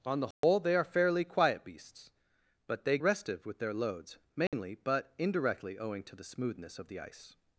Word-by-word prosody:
On 135 +2 -1
the 130 - -1
whole 195 +3 +4
they 175 -2 +2
are 175 -2 +4
fairly 175 +1 +3
quiet 170 - +3
beasts, - - -17 0.5
but - - -5
they 140 +1 +4
restive 205 +3 0
with 105 - -10
their 110 -2 -3
loads, 105 -7 -5 0.2
mainly 95 +3 -2
but 135 +4 -1
indirectly 165 - -1
owing 105 -3 -6
to - - -16
the 95 - -16
smoothness 105 -11 -7
of - - -11
the - - -10
ice. - - -15
130 Hz, 190 wpm, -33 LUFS, 105-175 Hz, 0.5 s, whole